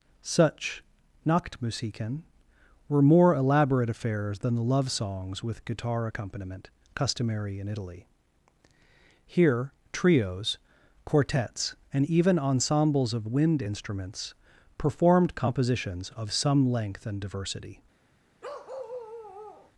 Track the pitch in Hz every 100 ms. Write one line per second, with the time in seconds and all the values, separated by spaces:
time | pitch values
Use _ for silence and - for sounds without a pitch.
0 | _ _ - - 156 - - - _ _
1 | _ _ 151 170 - - 117 - 113 -
2 | 110 143 - _ _ _ _ _ _ 147
3 | 143 170 180 143 131 143 143 131 117 113
4 | 117 107 104 101 123 117 117 135 131 -
5 | 101 95 92 98 117 107 - 113 120 117
6 | 113 - 101 104 95 95 - _ _ -
7 | 139 - 120 107 104 98 98 104 90 90
8 | _ _ _ _ _ _ _ _ _ _
9 | _ _ _ - 170 120 139 _ _ -
10 | 180 151 98 90 107 - _ _ _ _
11 | - 151 127 139 110 - - - _ 139
12 | 143 165 175 180 135 131 - 151 156 139
13 | 123 117 107 131 160 151 101 104 - 98
14 | 92 - - - _ _ _ - 143 -
15 | 170 180 180 - 113 - 123 123 104 90
16 | 98 - 107 - 147 143 127 120 107 92
17 | 113 101 98 98 95 - 101 95 _ _
18 | _ _ _ _ 494 554 403 523 453 494
19 | 440 466 427 381 415 311 _